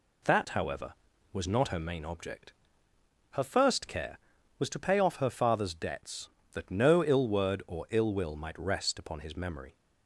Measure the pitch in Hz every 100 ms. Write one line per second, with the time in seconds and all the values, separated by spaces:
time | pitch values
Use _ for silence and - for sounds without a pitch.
0 | _ _ - 180 - 104 80 69 64 -
1 | _ _ _ 95 90 113 135 87 82 85
2 | 78 82 - - - _ _ _ _ _
3 | _ _ _ - 127 247 269 - - -
4 | 67 - _ _ _ _ 110 - - 202
5 | 185 - 131 - 120 110 98 85 92 73
6 | - - - _ _ - - 92 131 175
7 | 151 139 123 101 95 98 - 85 - 113
8 | 110 98 82 76 78 80 87 92 - -
9 | - 76 78 87 90 73 65 _ _ _